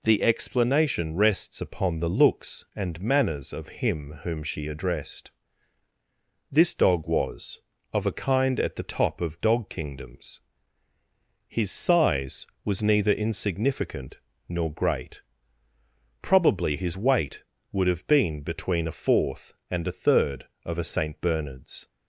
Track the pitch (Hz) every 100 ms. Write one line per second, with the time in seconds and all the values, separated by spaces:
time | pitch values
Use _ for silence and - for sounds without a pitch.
0 | 110 110 107 113 - 127 120 143 156 -
1 | 80 82 107 101 - - 82 - 95 82
2 | 82 104 143 - - - - - 92 82
3 | 104 139 107 73 65 73 78 - 123 80
4 | 71 73 87 80 73 - 73 76 92 82
5 | 71 - - _ _ _ _ _ _ _
6 | _ _ _ _ _ 139 170 - 101 87
7 | 82 80 67 62 - - _ _ _ 104
8 | 98 - - 131 131 127 85 - - -
9 | 87 - 85 - 110 117 107 - 73 67
10 | 64 62 - - _ _ _ _ _ _
11 | _ _ _ _ _ - 104 - - 175
12 | 127 71 67 - - _ - 101 107 107
13 | 101 - 107 107 104 87 123 - 85 71
14 | 65 - _ _ - 85 82 76 90 69
15 | - - _ _ _ _ _ _ _ _
16 | _ _ - 190 165 92 85 71 87 90
17 | 120 123 71 - _ _ _ 98 90 85
18 | - 147 90 76 73 - - 85 82 -
19 | - 113 73 67 - _ _ 90 85 -
20 | - 131 76 69 - _ - 85 85 -
21 | 78 76 87 80 73 65 - - - _